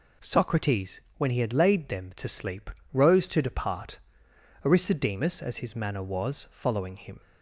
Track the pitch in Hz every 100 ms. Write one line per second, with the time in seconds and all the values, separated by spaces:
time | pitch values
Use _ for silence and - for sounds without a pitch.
0 | _ _ - - 180 165 - 110 95 -
1 | _ _ 139 123 113 123 185 202 139 95
2 | 92 - 110 - 104 92 - - - 131
3 | 147 185 - 165 127 - 107 90 - -
4 | _ _ _ _ _ - 139 175 - 156
5 | 113 98 160 - 127 - 117 117 104 98
6 | 95 92 110 143 - - 127 107 92 95
7 | - - _ _